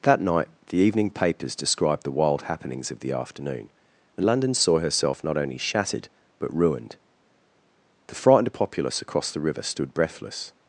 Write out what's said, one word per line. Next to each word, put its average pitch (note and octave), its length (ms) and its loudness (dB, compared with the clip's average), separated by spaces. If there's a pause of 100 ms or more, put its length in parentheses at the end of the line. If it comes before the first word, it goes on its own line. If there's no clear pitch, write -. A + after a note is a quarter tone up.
That C#3 180 4
night E2+ 260 0 (220)
the F2 100 0
evening G#2 320 4
papers E2+ 440 -2
described D2 480 0
the C#2 140 -4
wild D2 260 2
happenings C2 480 -8
of B1+ 100 -12
the C2 100 -6
afternoon, B1+ 580 -8 (480)
and F#2 100 2
London C3 280 2
saw E2+ 260 4
herself D2 440 0
not D#2 120 -2
only C#2 220 -2
shattered, - 500 -4 (320)
but C2 140 -6
ruined. D2+ 420 0 (1120)
The - 80 -16
frightened B2 380 6
populace - 480 -2
across - 300 -4
the D2+ 100 -4
river D#2 200 -2
stood - 320 -4
breathless. - 600 -4 (160)